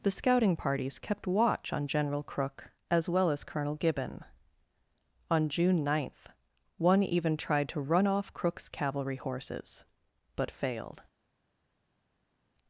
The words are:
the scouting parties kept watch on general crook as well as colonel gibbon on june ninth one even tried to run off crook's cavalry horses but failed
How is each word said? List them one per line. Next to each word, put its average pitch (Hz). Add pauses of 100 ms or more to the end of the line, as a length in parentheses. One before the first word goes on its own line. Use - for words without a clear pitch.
the 196
scouting 240
parties 139
kept -
watch 196
on 143
general 147
crook - (200)
as 170
well 180
as 143
colonel 147
gibbon 151 (1040)
on 156
june 170
ninth 143 (480)
one 190
even 160
tried 147
to 147
run 175
off 196
crook's -
cavalry 135
horses - (540)
but 131
failed - (1700)